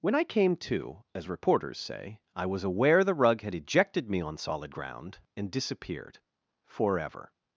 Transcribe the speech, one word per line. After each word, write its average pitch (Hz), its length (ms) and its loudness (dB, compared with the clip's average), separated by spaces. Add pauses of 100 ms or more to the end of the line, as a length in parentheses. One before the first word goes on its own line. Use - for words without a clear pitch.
When 202 140 0
I 311 80 2
came 190 320 4
to, 73 480 -4 (100)
as 87 160 -8
reporters 90 480 2
say, 58 440 -12 (140)
I 92 120 -2
was 95 160 -2
aware 131 400 4
the 190 100 2
rug 117 280 4
had 101 120 -6
ejected 131 560 0
me 95 100 2
on 78 160 -4
solid 76 380 -6
ground 67 520 -12 (140)
and 101 140 -6
disappeared, - 720 -8 (440)
forever. 87 680 -2 (240)